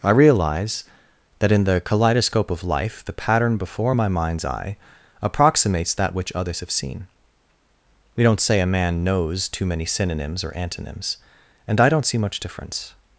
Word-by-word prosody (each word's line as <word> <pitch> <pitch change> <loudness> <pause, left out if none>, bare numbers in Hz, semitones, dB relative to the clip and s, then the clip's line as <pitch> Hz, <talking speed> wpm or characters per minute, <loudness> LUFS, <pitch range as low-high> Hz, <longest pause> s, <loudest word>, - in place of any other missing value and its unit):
I 100 - +2
realize 105 - +4 0.6
that 105 - +2
in 105 -1 +5
the 95 -2 +2
kaleidoscope 110 0 +2
of 90 +1 -5
life 90 +6 -3
the - - -8
pattern 115 +1 +1
before 110 +6 -2
my 110 -4 +1
mind's 80 -3 -2
eye 100 0 -6 0.4
approximates 100 - +3
that 95 -2 -2
which 95 0 -4
others 90 -1 -4
have - - -8
seen. - - -3 1.1
We 120 - +2
don't 110 -4 +5
say 105 -4 +3
a 90 - +2
man 90 -2 0
knows 90 0 -1
too 95 - -5
many 85 -2 -3
synonyms 85 -2 -2
or - - -9
antonyms, 90 0 -6 0.5
and 110 +2 0
I 120 - +8
don't 155 -4 +1
see 120 - +2
much 100 -3 -2
difference." - - -9
95 Hz, 170 wpm, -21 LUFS, 90-110 Hz, 1.1 s, I